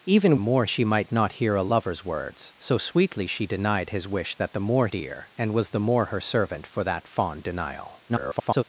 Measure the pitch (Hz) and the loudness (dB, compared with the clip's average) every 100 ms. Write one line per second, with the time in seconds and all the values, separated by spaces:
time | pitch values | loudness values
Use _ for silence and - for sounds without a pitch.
0 | - 202 190 139 104 131 107 - 110 107 | 6 6 6 4 4 2 2 2 2 2
1 | 98 113 104 - 113 101 95 117 95 85 | 2 2 2 0 0 2 2 2 0 -6
2 | 90 78 67 - - - - 120 - - | -4 -6 -6 -10 -16 -10 -2 0 2 0
3 | 92 - 92 - 101 95 104 101 87 101 | 0 0 -4 -4 -2 0 0 0 -2 -6
4 | 95 98 82 - 95 101 101 127 113 92 | -4 -4 -4 -4 -4 -2 0 2 2 -2
5 | 67 - - - 110 113 107 107 107 123 | -6 -10 -14 -4 -2 0 0 -2 2 2
6 | 101 98 - 120 98 76 - - 92 85 | 2 -2 -2 -2 -2 -6 -8 -4 -4 -4
7 | - - 92 76 90 87 76 69 - - | -4 -2 -2 -4 -6 -4 -6 -8 -14 -18
8 | - 117 - - - - | -6 -4 -2 -4 -2 0